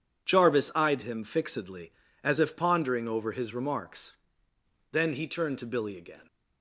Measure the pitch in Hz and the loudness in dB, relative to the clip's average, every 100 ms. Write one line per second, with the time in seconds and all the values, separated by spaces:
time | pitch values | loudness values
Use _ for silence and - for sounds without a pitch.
0 | _ _ - 190 175 143 - 160 156 139 | _ _ 2 6 6 6 2 2 2 0
1 | 107 113 104 123 - - 92 90 82 _ | -2 -8 -2 -2 0 -2 -4 -12 -14 _
2 | _ _ 139 139 151 - 175 175 135 120 | _ _ 0 2 2 2 2 2 2 -2
3 | 117 113 107 127 113 120 139 131 85 - | -2 -2 -4 -4 -6 -4 -4 -4 -6 -10
4 | - - _ _ _ _ _ _ _ 156 | -10 -12 _ _ _ _ _ _ _ 0
5 | 165 131 156 - 160 131 120 120 107 92 | 0 -2 -4 -2 -2 -2 -4 -4 -4 -8
6 | 85 78 - _ _ _ | -14 -20 -20 _ _ _